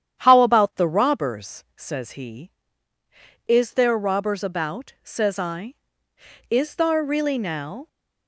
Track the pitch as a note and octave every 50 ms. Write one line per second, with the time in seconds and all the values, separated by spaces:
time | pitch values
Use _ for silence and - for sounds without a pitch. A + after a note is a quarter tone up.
0 | _ _ _ _ - B3+ B3+ B3+ B3 A3 A#3 A3 G#3 - _ - F3+ D#3+ D#3 G3
1 | A#3+ C#4+ D4 - D3+ B2+ A2+ G#2 G2+ - - - _ _ _ _ - - D#3 C3+
2 | A#2+ - - C#3 C3 A#2+ A2 A#2+ D#3+ - _ _ _ _ _ _ _ _ _ _
3 | _ _ _ _ - - _ _ _ - A#3+ A#3+ A#3+ - _ C4 B3 A#3+ A#3 A3
4 | G3+ G3+ F#3+ G3+ G3 G#3 G#3 F#3 - F#3+ E3+ F3+ D#3+ D3+ E3 A3+ C#4 - _ _
5 | _ - - - G#3+ G3+ F#3 - F3+ E3+ E3+ E3+ G3 A#3+ - _ _ _ _ _
6 | _ _ _ _ - - - _ _ _ - B3 D4 D4+ - - E4 E4 D#4+ D#4
7 | D4+ C4+ D4 D4+ D4+ D4 C#4 B3 G#3+ F3 D#3+ D3+ C#3+ D3 F3 A#3+ D#4 _ _ _
8 | _ _ _ _ _